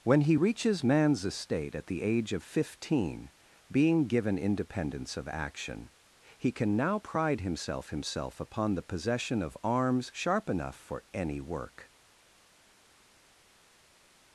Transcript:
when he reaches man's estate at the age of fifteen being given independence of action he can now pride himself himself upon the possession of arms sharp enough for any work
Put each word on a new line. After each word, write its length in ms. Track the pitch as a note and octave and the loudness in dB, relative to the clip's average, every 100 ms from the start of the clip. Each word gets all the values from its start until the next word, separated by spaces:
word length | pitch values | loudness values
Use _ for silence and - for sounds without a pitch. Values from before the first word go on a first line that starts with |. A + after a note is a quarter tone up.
when 180 | A2+ D3 | 6 6
he 140 | D3 | 6
reaches 480 | D#3 F#3+ A#3 A3+ F#3 | 4 4 2 0 4
man's 440 | B2+ D3 D3+ B2 | 4 6 6 4
estate 500 | F#2 - - F#2 C#2+ | 0 -6 -4 -2 -2
at 120 | D#2 - | -6 -4
the 140 | F2 | -2
age 300 | G#2 A#2 A2 | 2 2 0
of 100 | F#2+ | -4
fifteen 920 | - D#3+ D3+ - - D3+ E2+ A#1 B1+ _ - - _ | -2 -2 -2 -6 0 2 2 -4 -14 _ -20 -20 _
being 380 | C3 D#3+ E3 B2+ | 4 4 4 4
given 300 | A#2+ G#2+ F#2+ | 2 2 0
independence 800 | G2 G2 F#2 - D2+ C2+ B1+ - | 2 0 -2 -2 -2 -4 -6 -8
of 100 | C#2 | -6
action 640 | D#2+ D2 - - A1 A#1+ _ _ _ - - | -6 -6 -8 -10 -10 -14 _ _ _ -20 -4
he 160 | B2+ | -4
can 240 | - A2 G#2 | 0 0 2
now 220 | D#3 G#3 | 2 -2
pride 420 | - D#3+ D#3+ B2+ | -2 -2 0 0
himself 500 | F#2 D#2+ - C2+ - | -2 -4 -4 -6 -4
himself 500 | D2+ - - C2 - | -6 -4 -6 -6 -8
upon 360 | - - G#2+ F2+ | -8 -2 0 -2
the 100 | - | -4
possession 560 | F2 E2 A#2+ - A#2 | -6 -2 -4 -2 -2
of 160 | D#2+ - | -2 -4
arms 480 | G#2+ B2 B2+ B2+ B2 | -2 0 2 0 -2
sharp 380 | - F3 G3+ - | -6 -2 -2 -2
enough 260 | F#2+ C#2 - | -4 -4 -10
for 280 | - C2 - | -10 -10 -8
any 260 | G2+ E2 C#2+ | -6 -4 -4
work 500 | C#2 D#2+ A#1+ - - _ _ _ _ _ _ _ _ _ _ _ _ _ _ _ _ _ _ _ _ _ _ _ _ | -6 -8 -8 -14 -20 _ _ _ _ _ _ _ _ _ _ _ _ _ _ _ _ _ _ _ _ _ _ _ _